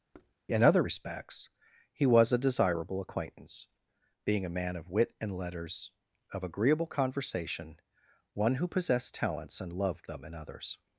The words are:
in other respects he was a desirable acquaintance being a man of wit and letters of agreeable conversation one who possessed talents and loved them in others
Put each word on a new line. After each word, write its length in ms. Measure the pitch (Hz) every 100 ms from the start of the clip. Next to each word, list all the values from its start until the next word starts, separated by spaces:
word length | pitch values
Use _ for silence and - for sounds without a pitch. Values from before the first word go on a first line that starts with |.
| _ - _ _ -
in 140 | 113
other 180 | 123 185
respects 680 | 107 - - 87 - - - _ _ _ _
he 140 | _ 135
was 260 | 117 117
a 60 | 123
desirable 640 | 135 123 95 85 82 95
acquaintance 640 | 95 - 80 - 76 - - _ _ _ _ _
being 220 | - 104 92
a 100 | 87
man 220 | 90 87
of 100 | 82
wit 260 | 95 117 _
and 160 | 107 92
letters 560 | 87 87 82 - - _ _ _ _
of 100 | 92
agreeable 440 | 90 98 120 156 165
conversation 920 | - 131 135 - 90 85 - 78 78 _ _ _ _ _
one 220 | 101 107
who 120 | 131 170
possessed 480 | 185 - 123 -
talents 460 | - 104 76 80 -
and 140 | 90
loved 360 | 90 98 85 -
them 160 | 71
in 120 | 80
others 420 | 80 76 71 - - _